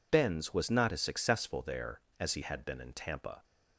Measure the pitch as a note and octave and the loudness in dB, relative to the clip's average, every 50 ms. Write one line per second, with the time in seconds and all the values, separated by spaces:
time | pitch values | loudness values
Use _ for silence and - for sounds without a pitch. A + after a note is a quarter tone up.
0 | _ _ - D#3 C#3+ G#2+ E2+ D#2+ D#2 - - F#2 E2 - A#2 B2 A#2+ A2+ F#2 - | _ _ 6 6 6 4 0 -2 -4 0 0 0 2 4 4 4 4 2 2 -2
1 | - - C#2+ - - - A#2 - - - - C2 C2 C2+ C2 B1+ A#1 A#1 A1 - | -4 -4 -4 0 2 2 2 2 2 -4 -6 -6 -4 -4 -6 -6 -6 -8 -10 -12
2 | _ _ _ _ F2+ D#2 - D2 C2+ - D2+ - - - C#2 C2 B1 B1+ C#2 - | _ _ _ _ -4 -2 -2 -4 -4 -6 -6 -6 -6 -8 -8 -6 -10 -12 -12 -10
3 | - - D2+ C2+ - - - - _ _ _ _ _ _ _ | -6 -6 -6 -6 -6 -10 -12 -12 _ _ _ _ _ _ _